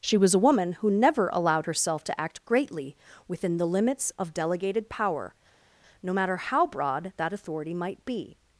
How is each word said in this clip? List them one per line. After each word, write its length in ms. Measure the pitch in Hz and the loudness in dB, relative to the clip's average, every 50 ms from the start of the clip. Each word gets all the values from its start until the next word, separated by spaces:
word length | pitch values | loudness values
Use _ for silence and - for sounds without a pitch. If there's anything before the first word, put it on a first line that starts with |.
| - | 0
She 140 | - 220 | 2 4
was 160 | 208 196 185 190 | 4 6 6 6
a 60 | 185 | 6
woman 340 | 202 277 294 208 175 175 180 | 6 6 4 4 2 -2 -4
who 160 | - 214 214 | -2 0 2
never 400 | 196 202 233 302 302 233 190 - | 4 6 4 4 4 4 0 0
allowed 380 | - 175 170 165 156 160 156 | 0 0 2 2 2 2 0
herself 400 | 170 160 - - 175 160 151 - | -2 -2 -2 -2 -2 -2 -4 -4
to 160 | - - - | -6 -6 -4
act 240 | 156 160 _ - _ | -6 -8 _ -14 _
greatly 500 | - 233 247 277 - 180 160 139 135 - _ _ - - - _ | 2 2 2 2 0 -6 -8 -8 -8 -12 _ _ -20 -20 -20 _
within 300 | - 180 - - 180 170 | -10 -6 -2 0 0 2
the 100 | 170 175 | 2 0
limits 460 | 170 175 196 220 240 277 - - - - | 2 2 2 2 2 0 -2 -4 -6 -4
of 180 | - 190 165 156 | -6 -8 -6 -4
delegated 560 | 175 160 165 180 175 185 196 190 226 214 - | -4 -2 -2 -2 -2 -2 -2 -2 -4 -4 -6
power, 440 | - - 214 196 165 139 98 90 _ _ _ _ _ _ _ _ _ _ _ - _ _ | -6 -4 -2 -2 -2 -4 -6 -10 _ _ _ _ _ _ _ _ _ _ _ -20 _ _
no 120 | - 185 | -6 -2
matter 240 | 185 190 190 185 185 | -2 0 0 0 -2
how 300 | 175 - - 254 294 349 | -4 -4 -2 2 2 2
broad 460 | - - - 143 139 131 147 170 190 - | 0 0 -2 -2 -2 -2 -2 -6 -8 -6
that 160 | - 165 165 | -6 -4 -4
authority 420 | - - - - 156 156 151 160 170 | -4 -8 -8 -8 -8 -6 -6 -6 -6
might 300 | 175 175 190 - - _ | -4 -6 -6 -8 -8 _
be. 320 | - 247 202 127 - - _ _ _ _ | -6 -6 -6 -6 -8 -16 _ _ _ _